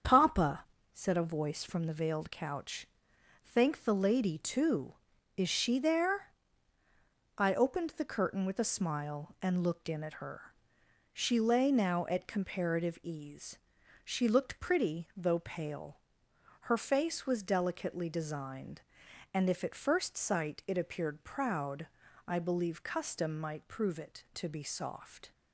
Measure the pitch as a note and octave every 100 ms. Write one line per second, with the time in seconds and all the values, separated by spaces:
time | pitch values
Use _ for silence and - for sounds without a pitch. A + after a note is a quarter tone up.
0 | - C4 D#4 - D3+ D#3 - _ _ -
1 | - F3 E3 D#3+ D3+ C#3+ - F3 E3 D#3
2 | D#3+ D#3 D#3 - D3+ C#3+ - - - _
3 | _ _ _ - - A#3 C4 - - G3+
4 | G3 B3 G#3 D#3 - - D#4+ F#3 B2 -
5 | _ _ _ - F3+ - - B3+ D4+ E4
6 | F4+ G4+ - _ _ _ _ _ _ _
7 | _ _ _ - G3 - C4+ F4+ E4 -
8 | D4+ - F#3 G3 F#3+ G3 A3 - E3+ D3+
9 | D3 D3 D3+ - F#3 F3+ F3 E3 - D#3
10 | D#3 - C#3+ - - _ _ _ _ _
11 | _ - - A#3+ A3 A#3+ C4+ C4 F#3 F3
12 | - F#3 - G#3 F#3+ - F3 E3 E3+ E3
13 | - D#3+ D3 C#3+ - - _ _ - -
14 | - - A#3+ A#3 - - - F4+ G3 D#3+
15 | E3 - F3 E3+ - - D3+ C#3+ D3+ -
16 | _ _ _ _ - - - A#3 - C#4
17 | E4 - - A#3+ F#3+ F#3 F3+ F3 F#3 F3+
18 | E3+ E3 D#3 D3 C3+ C3+ C3+ - _ -
19 | - - - F#3+ F#3 F3+ F3+ - - F4
20 | - - - F#3 D3+ - - F3+ E3+ -
21 | D#3 D3 - - C4+ E3+ C#3+ C#3 D#3+ _
22 | - - - F3 E3+ F3 E3+ E3 - D#4+
23 | - - D#3+ D#3 D#3 D3+ _ - G#3 D#3+
24 | D#3 - - - E3+ D3 C#3+ - C#3 -
25 | - - - _ _